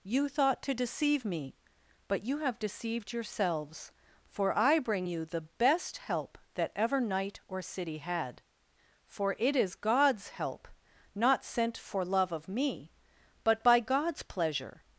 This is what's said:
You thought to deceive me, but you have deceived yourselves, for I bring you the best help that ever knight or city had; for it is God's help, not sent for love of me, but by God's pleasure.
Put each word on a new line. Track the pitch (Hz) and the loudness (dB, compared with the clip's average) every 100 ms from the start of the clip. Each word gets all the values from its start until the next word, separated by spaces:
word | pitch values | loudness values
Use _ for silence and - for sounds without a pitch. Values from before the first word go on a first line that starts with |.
You | 190 254 285 | 0 0 2
thought | - 269 - | 2 2 2
to | - | -2
deceive | 240 247 - 294 294 | -2 -2 0 2 2
me, | 214 170 135 - _ _ _ _ _ | 0 -4 -6 -12 _ _ _ _ _
but | 196 | -2
you | 214 294 | 0 -2
have | 302 214 | -2 -2
deceived | 208 - 226 226 - | -6 -4 -4 -4 -4
yourselves, | 240 220 - 185 160 151 160 - _ _ _ | -8 -6 0 0 0 -4 -12 -16 _ _ _
for | _ - 196 180 | _ -2 0 4
I | 240 320 | 4 4
bring | 240 202 | 2 -2
you | 180 170 | 0 -2
the | 165 165 | -2 -4
best | 156 _ 247 349 - - | -6 _ 4 4 -2 -12
help | - 170 143 - _ | -2 -2 -2 -14 _
that | - 170 | -4 -4
ever | - 226 269 | 0 0 0
knight | 226 190 196 - _ | 0 0 -2 -8 _
or | 190 | -8
city | 175 - 170 156 | -6 -6 -4 -6
had; | 156 175 131 - _ _ _ _ _ _ | -4 -2 -2 -8 _ _ _ _ _ _
for | _ - 196 - | _ -2 -2 0
it | 247 | 0
is | 277 190 | 2 0
God's | - 214 254 285 214 - | -2 0 4 4 2 -8
help, | - 147 135 - - _ _ - | -6 -6 -6 -14 -20 _ _ -14
not | 202 240 269 | 0 2 2
sent | - - 233 226 | -2 -2 -2 -2
for | - 196 | -6 -4
love | 180 190 180 | 2 2 2
of | 165 165 | -2 -4
me, | 208 285 175 156 _ _ _ _ _ | -2 -2 -2 -12 _ _ _ _ _
but | - 220 | 0 4
by | 240 240 | 6 4
God's | 233 269 330 - | 4 0 0 -4
pleasure. | - - 160 147 123 - _ | -8 0 0 0 -8 -14 _